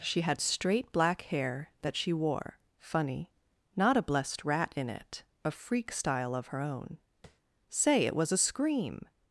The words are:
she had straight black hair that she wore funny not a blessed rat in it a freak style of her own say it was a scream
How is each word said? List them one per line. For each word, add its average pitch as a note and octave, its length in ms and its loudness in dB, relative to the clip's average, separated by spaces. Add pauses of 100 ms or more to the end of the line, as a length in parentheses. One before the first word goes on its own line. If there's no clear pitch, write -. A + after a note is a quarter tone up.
she - 200 0
had D#3+ 200 0
straight - 500 0
black E3+ 320 2
hair C3+ 480 -4 (120)
that D3+ 120 -2
she - 160 -2
wore D#3 460 -2 (220)
funny D3 520 -2 (440)
not A3 200 4
a A#3 60 6
blessed - 420 -2
rat D3+ 320 0
in C3 140 -2
it - 340 -12 (220)
a D#3 60 2
freak - 400 -4
style B2+ 440 -2
of B2 120 -4
her C3+ 120 -6
own C#3+ 380 -6 (720)
say B3+ 380 4
it - 100 0
was D#3+ 160 2
a F#3 60 2
scream B3+ 640 0 (280)